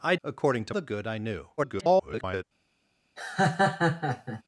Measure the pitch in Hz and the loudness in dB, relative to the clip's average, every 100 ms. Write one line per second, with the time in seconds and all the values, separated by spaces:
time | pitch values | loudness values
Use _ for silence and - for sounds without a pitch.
0 | 160 180 151 - 147 123 107 107 131 104 | 2 0 -2 0 2 2 -2 -6 -4 -4
1 | 110 110 110 92 71 - 135 98 165 185 | -4 -4 -4 -6 -8 -4 -2 0 4 4
2 | - - 95 95 - _ _ _ _ _ | 4 -6 -4 -4 -6 _ _ _ _ _
3 | _ - - - 190 - 196 - 170 165 | _ -16 -8 0 2 4 2 4 0 2
4 | 147 123 - 113 | -2 -4 -8 -10